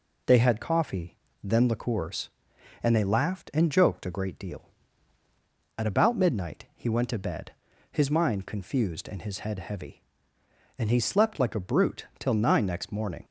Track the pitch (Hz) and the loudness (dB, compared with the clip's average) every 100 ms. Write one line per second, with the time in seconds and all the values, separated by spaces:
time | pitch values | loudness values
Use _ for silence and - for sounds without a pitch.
0 | _ _ - 127 123 131 - 165 156 92 | _ _ 4 6 6 2 0 0 0 -4
1 | 85 _ _ _ 101 113 123 110 - 110 | -6 _ _ _ 0 4 4 2 -2 -2
2 | 80 - - _ _ _ - - 120 113 | -2 -8 -12 _ _ _ -20 -4 2 2
3 | 98 113 151 185 - 147 165 180 151 87 | 2 2 0 -4 -4 0 2 4 4 2
4 | - 92 95 - 92 69 - _ _ _ | -6 -4 -6 -6 -10 -10 -14 _ _ _
5 | _ _ _ _ _ _ _ - 107 98 | _ _ _ _ _ _ _ -4 0 2
6 | 190 233 185 113 87 - - _ 120 113 | 2 4 2 2 -4 -8 -18 _ -2 0
7 | 120 101 95 80 - - _ _ _ - | -2 -4 -4 -6 -10 -20 _ _ _ -2
8 | 139 156 160 101 - 104 - 135 101 82 | 0 2 2 0 -4 -8 -4 -2 -2 -4
9 | - 95 107 98 110 92 - 101 73 - | -8 -8 -8 -6 -6 -6 -6 -8 -10 -16
10 | _ _ _ _ _ _ _ - 110 123 | _ _ _ _ _ _ _ -4 0 0
11 | - 202 220 - 123 107 92 139 196 - | 2 2 0 2 -2 -2 -2 0 0 -2
12 | - _ - 110 117 170 98 87 - 101 | -18 _ -2 2 2 2 0 -4 -6 -6
13 | 107 80 - | -6 -8 -12